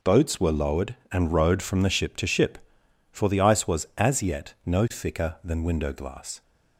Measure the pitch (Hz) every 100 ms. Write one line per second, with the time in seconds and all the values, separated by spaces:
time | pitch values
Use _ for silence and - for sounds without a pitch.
0 | - 107 151 - 85 76 73 78 101 -
1 | _ 90 82 82 82 92 - 95 95 -
2 | - - - - 139 - - _ _ _
3 | _ - 101 95 101 107 - 80 - -
4 | 110 139 95 73 - - - 90 120 -
5 | 80 - 82 - 87 80 82 82 71 69
6 | 67 67 - - _ _ _